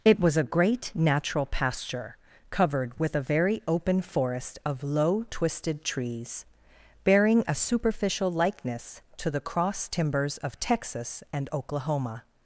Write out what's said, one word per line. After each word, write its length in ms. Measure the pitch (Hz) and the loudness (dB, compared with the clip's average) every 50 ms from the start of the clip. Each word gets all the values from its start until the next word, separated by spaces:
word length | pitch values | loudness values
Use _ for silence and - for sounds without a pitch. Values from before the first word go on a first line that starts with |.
| _ | _
It 160 | 220 214 214 | 6 6 6
was 160 | 175 170 143 | 4 4 4
a 80 | 160 143 | 4 0
great 480 | 120 - 170 175 208 247 247 - - - | 2 2 2 4 4 2 -2 -4 -8 0
natural 500 | 156 160 156 139 147 - - - 156 139 | 2 2 4 4 2 0 -2 -2 -2 -2
pasture, 720 | - - - 143 127 127 - - - - 123 113 - - _ _ _ - - _ - | 0 0 0 0 0 -2 -4 -8 -8 -8 -8 -8 -10 -14 _ _ _ -20 -20 _ -6
covered 480 | - - 190 151 143 135 127 120 - | 2 2 2 4 4 -2 -2 -4 -2
with 180 | - 160 151 - | -2 -2 0 0
a 60 | 147 | -2
very 400 | 135 - 147 156 175 196 220 214 - | 0 2 2 2 2 2 0 -2 0
open 340 | - 165 170 - 190 185 190 | 0 -2 0 2 2 0 0
forest 560 | 180 - - 156 131 123 123 127 - - - - _ | 0 0 0 0 0 0 -2 -4 -6 -10 -16 -8 _
of 160 | 147 139 127 | -6 -4 -4
low, 440 | 147 143 147 151 151 165 190 220 233 - | -4 -2 0 2 2 2 2 0 -2 -6
twisted 540 | - - 170 160 - - - 165 156 147 _ | -4 -2 -2 -2 -2 -4 -4 -6 -6 -4 _
trees, 640 | - - 135 123 120 120 117 120 - - - - - - _ _ - - - - - _ - _ | -6 -4 -4 -4 -4 -6 -8 -10 -10 -12 -14 -16 -18 -20 _ _ -20 -20 -20 -20 -20 _ -2 _
bearing 400 | 190 190 202 208 220 226 233 - | 4 6 6 6 6 4 4 4
a 60 | - 151 | 2 -2
superficial 800 | - - - 240 226 - 226 214 - - - - - 196 185 | -2 0 0 -2 0 2 0 0 0 -2 -2 -2 0 -2 -2
likeness 720 | 170 165 170 190 - - - 127 120 117 - - - - _ _ - | 2 2 0 0 0 -4 -6 -6 -6 -6 -10 -14 -20 -20 _ _ -16
to 120 | - - 165 | -4 -4 -2
the 100 | 139 143 | -2 -2
cross 480 | - - - 175 175 196 208 - - | -6 -2 -2 0 0 0 -2 -4 -8
timbers 520 | - - - 160 151 139 139 143 143 - - | -4 -2 0 0 2 2 0 -2 -2 -4 -6
of 200 | - 139 - _ | -8 -10 -8 _
Texas 640 | - - 240 220 - - - 120 120 - - - - _ | 0 0 0 0 0 -8 -8 -8 -8 -8 -12 -14 -14 _
and 160 | - 143 139 - - | -6 -6 -4 -4 -4
Oklahoma. 720 | 143 - - 147 143 131 156 151 139 131 117 110 113 - _ _ _ _ | -6 -4 -4 -6 -4 -2 -2 -2 -2 -2 -4 -6 -10 -14 _ _ _ _